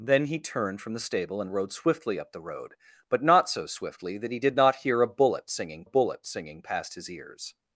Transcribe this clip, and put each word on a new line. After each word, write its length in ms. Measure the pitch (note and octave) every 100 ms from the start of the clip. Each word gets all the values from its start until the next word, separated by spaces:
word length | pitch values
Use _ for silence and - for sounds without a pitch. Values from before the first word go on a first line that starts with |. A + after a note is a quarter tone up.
Then 220 | A2+ C#3
he 140 | D3 D#3
turned 420 | - B2+ G2+ G2+
from 120 | A2+
the 60 | A2+
stable 420 | - G#2 E2+ G2+
and 120 | F#2+
rode 180 | G2 G2
swiftly 480 | - E3 D#3 A#2+ F#2
up 120 | D2
the 100 | F2
road, 320 | E2 - - - _ _ _
but 140 | B2
not 260 | D3+ F3 -
so 200 | - D2+
swiftly 500 | - E2+ - F2+ G2+
that 140 | A2+
he 80 | B2
did 180 | C3+ B2+
not 200 | C3+ C3
hear 260 | C3+ A#2+
a 60 | A#2
bullet 420 | - C3+ F#2+ -
singing 340 | - F2 D#2
bullet 440 | F2+ C3 A2 - -
singing 360 | G#2+ D#2 D#2
past 320 | - F2+ E2
his 160 | - E2+
ears. 460 | E2 B1+ - - _ _